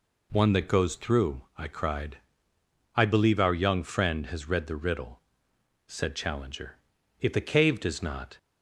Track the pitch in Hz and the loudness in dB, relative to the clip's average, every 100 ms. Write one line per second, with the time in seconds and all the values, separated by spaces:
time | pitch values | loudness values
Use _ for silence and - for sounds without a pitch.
0 | _ _ _ 104 107 95 - 98 90 - | _ _ _ 4 4 4 4 2 2 -2
1 | - 120 87 67 - - 76 - 80 73 | 0 2 2 -4 -14 -12 -12 -6 -4 -4
2 | 73 - _ _ _ _ _ _ _ - | -8 -12 _ _ _ _ _ _ _ 2
3 | 110 104 110 104 92 87 95 92 80 - | 4 4 4 4 2 2 2 0 -2 0
4 | 92 80 76 85 76 87 80 78 87 82 | 0 0 -6 -10 -4 -4 -2 -6 -4 -4
5 | 64 - _ _ _ _ _ _ _ - | -8 -16 _ _ _ _ _ _ _ -6
6 | 82 76 85 73 67 65 - - _ _ | -6 -4 -6 -6 -10 -12 -14 -18 _ _
7 | _ _ 120 110 - 151 156 139 87 76 | _ _ -2 -2 2 2 2 2 -4 -4
8 | 78 67 67 - _ _ | -6 -6 -12 -18 _ _